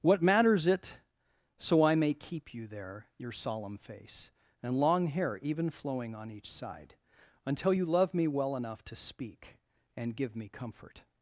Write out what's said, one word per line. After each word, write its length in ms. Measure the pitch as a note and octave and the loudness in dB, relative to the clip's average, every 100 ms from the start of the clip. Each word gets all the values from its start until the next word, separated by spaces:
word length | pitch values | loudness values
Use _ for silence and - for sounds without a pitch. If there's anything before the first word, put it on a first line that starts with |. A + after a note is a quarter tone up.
What 220 | D#3+ F#3+ | 6 6
matters 420 | F3 G#3 A#3 G#3 | 6 6 6 6
it 320 | D#3+ F#3 - - _ _ _ _ _ _ | 4 2 -2 -16 _ _ _ _ _ _
So 260 | - D#3+ | 2 6
I 100 | D#3 | 6
may 220 | D#3+ D3+ | 6 2
keep 400 | D3 - E3 - | 0 -6 -10 -10
you 100 | A#2+ | -12
there, 400 | A2 G#2 F#2+ G2+ - _ | -10 -10 -10 -12 -16 _
your 140 | A#2+ | -10
solemn 460 | A2 B2+ A2 G2+ G2+ | -6 -4 -4 -6 -12
face 540 | - G#2 G#2 - - _ _ _ | -14 -18 -16 -18 -18 _ _ _
And 180 | B2 B2+ | -2 2
long 280 | D3 F3+ F3 | 4 4 0
hair 300 | D3+ D#3 G2+ | 0 -2 -2
even 280 | C#3+ D3+ E3 | -4 -2 -4
flowing 460 | - C#3+ B2+ A#2 A2 | -4 -6 -4 -6 -10
on 140 | A2 | -12
each 200 | G#2 - | -12 -12
side, 440 | - A2+ E2 D2 - _ _ _ _ - | -10 -10 -12 -16 -20 _ _ _ _ -4
Until 280 | C#3+ F#3+ | 0 2
you 120 | F#3+ | 2
love 300 | F3 F3 F#3 | 2 2 2
me 140 | F3 D#3+ | 2 0
well 280 | C#3 C3+ | 0 -2
enough 280 | C3+ A#2 A2 | -4 -6 -10
to 100 | - | -12
speak, 640 | A#2 - - A#2+ E2 - _ _ _ _ | -10 -10 -8 -12 -12 -20 _ _ _ _
And 200 | - A#2 | -8 -6
give 200 | A2+ C3 | -4 -6
me 140 | A2+ G#2+ | -6 -12
comfort? 540 | - A#2+ - - - _ _ | -12 -12 -12 -20 -20 _ _